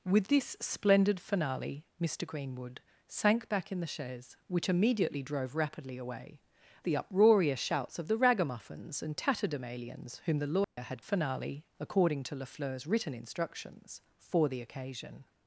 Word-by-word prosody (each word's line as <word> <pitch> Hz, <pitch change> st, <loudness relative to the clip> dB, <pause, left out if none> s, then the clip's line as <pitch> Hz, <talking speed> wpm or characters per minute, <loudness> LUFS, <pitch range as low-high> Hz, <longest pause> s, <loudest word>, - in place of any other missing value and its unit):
With 195 Hz, +2 st, +4 dB
this 285 Hz, -2 st, +3 dB
splendid 195 Hz, -1 st, +4 dB
finale, 155 Hz, -5 st, -2 dB
Mister 170 Hz, +1 st, -2 dB
Greenwood 130 Hz, -5 st, -8 dB, 0.3 s
sank 220 Hz, +2 st, +3 dB
back 200 Hz, -3 st, -1 dB
in 185 Hz, -2 st, -2 dB
the 170 Hz, -, -3 dB
chaise, 125 Hz, -3 st, -8 dB
which 175 Hz, -2 st, 0 dB
immediately 190 Hz, -, +3 dB
drove 135 Hz, -2 st, -4 dB
rapidly 140 Hz, -5 st, -3 dB
away, 125 Hz, -1 st, -9 dB, 0.4 s
the -, -, +1 dB
uproarious 190 Hz, -, +6 dB
shouts 130 Hz, +6 st, -2 dB
of 165 Hz, -, -5 dB
the 220 Hz, -, +2 dB
ragamuffins 175 Hz, -, +1 dB
and 155 Hz, -1 st, -4 dB
tatterdemalions 125 Hz, -, -3 dB
whom 160 Hz, -4 st, +2 dB
the 145 Hz, -, -2 dB
lawyer 185 Hz, -4 st, 0 dB
had 130 Hz, +1 st, -8 dB
finale, 150 Hz, -4 st, -2 dB
according 170 Hz, -8 st, +2 dB
to 145 Hz, -, -6 dB
Lafleur's 135 Hz, 0 st, -6 dB
written 200 Hz, -, +1 dB
instructions, 120 Hz, +8 st, -7 dB
for 160 Hz, -4 st, +2 dB
the 130 Hz, -2 st, -5 dB
occasion. 120 Hz, -, -10 dB
150 Hz, 145 wpm, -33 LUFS, 130-190 Hz, 0.4 s, uproarious